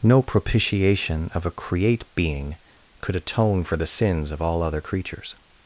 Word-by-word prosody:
No 125 Hz, +4 st, +8 dB
propitiation 100 Hz, -9 st, +1 dB
of 85 Hz, 0 st, -4 dB
a 85 Hz, -, -2 dB
create 110 Hz, +8 st, -1 dB
being 75 Hz, -4 st, -2 dB, 0.5 s
could -, -, -4 dB
atone 105 Hz, -5 st, +1 dB
for 80 Hz, 0 st, -2 dB
the 80 Hz, -, -2 dB
sins 80 Hz, -3 st, +3 dB
of 75 Hz, -, -8 dB
all 85 Hz, +1 st, 0 dB
other 80 Hz, -2 st, -3 dB
creatures. 95 Hz, +2 st, -7 dB
85 Hz, 160 wpm, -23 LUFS, 80-100 Hz, 0.5 s, No